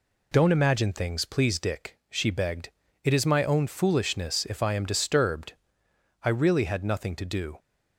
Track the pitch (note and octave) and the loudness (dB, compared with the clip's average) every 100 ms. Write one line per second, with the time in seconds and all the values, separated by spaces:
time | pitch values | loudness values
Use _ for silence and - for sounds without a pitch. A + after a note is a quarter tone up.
0 | _ _ _ C3+ E3+ D#3+ C#3+ B2+ G#2+ - | _ _ _ 4 6 4 4 2 0 -2
1 | F2 E2+ - - B2+ F2+ F#2+ D#2 - _ | -4 -4 -4 0 0 0 -4 -4 -12 _
2 | _ - A2+ F2 F2+ E2+ - _ _ _ | _ -2 -2 0 -4 -4 -12 _ _ _
3 | C#3 C3+ D3 D3 C#3+ D3 C#3+ - F#3+ D#3 | 0 0 2 2 2 0 0 0 2 2
4 | G2+ - E2 - - G#2 G#2+ G#2 G2 G2+ | 0 -4 -4 -4 -4 -2 -2 -2 -2 -2
5 | - D3 G#2+ D#2+ D#2+ - _ _ _ _ | 0 2 2 -2 -10 -20 _ _ _ _
6 | _ _ A#2+ A#2 D#3+ E3+ F2+ F#2+ G2+ G#2 | _ _ -2 2 2 2 0 -2 -2 -4
7 | G2 E2+ F#2 G2 D#2+ D#2 _ _ _ | -4 -6 -4 -4 -6 -10 _ _ _